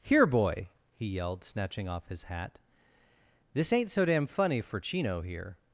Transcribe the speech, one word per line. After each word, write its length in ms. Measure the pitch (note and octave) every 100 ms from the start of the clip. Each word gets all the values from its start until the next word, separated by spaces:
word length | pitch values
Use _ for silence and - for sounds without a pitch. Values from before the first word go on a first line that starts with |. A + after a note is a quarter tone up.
"Here 240 | - D4+
boy!" 420 | G#3 B2 G2 E2+ F#2 _ _
he 100 | _
yelled, 380 | A2 F#2 F2 F#2
snatching 440 | - - F#2+ - F#2+
off 220 | F2 -
his 140 | F2+
hat. 360 | - F2 - - _ _ _ _ _ _ _ _ _
"This 180 | - D#3+
ain't 200 | A#3+ A3
so 140 | G3+
damn 220 | F3 D#3+ C#3+
funny 340 | - F#3+ B2+
for 180 | - G#2
Chino 440 | - F3+ B2+ F2
here!" 360 | F2+ E2+ F#2 F2+ _